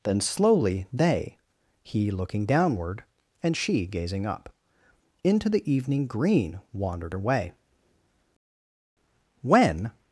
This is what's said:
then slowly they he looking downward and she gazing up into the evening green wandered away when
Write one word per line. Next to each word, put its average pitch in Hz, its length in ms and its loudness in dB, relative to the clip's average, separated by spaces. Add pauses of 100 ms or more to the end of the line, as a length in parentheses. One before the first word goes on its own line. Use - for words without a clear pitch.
then 101 160 0
slowly 113 720 2
they 135 460 0 (460)
he 104 260 0
looking 101 380 -4
downward 113 560 -2 (400)
and 165 120 -2
she 127 300 -2
gazing 95 400 -6
up - 240 -8 (760)
into 208 240 2
the 208 220 0
evening 139 380 0
green 110 540 0 (100)
wandered 87 400 -4
away 95 400 -2 (1900)
when 117 480 4 (220)